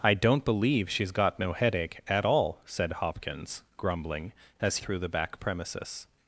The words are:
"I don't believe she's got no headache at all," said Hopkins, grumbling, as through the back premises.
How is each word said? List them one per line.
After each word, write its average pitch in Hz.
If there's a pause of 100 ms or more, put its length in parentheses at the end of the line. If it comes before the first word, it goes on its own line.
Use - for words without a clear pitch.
"I 104
don't 117
believe 110
she's 95
got 98
no 92
headache 92
at 101
all," 107
said 87
Hopkins, - (140)
grumbling, 80 (260)
as 101
through 95
the 87
back 80
premises. - (180)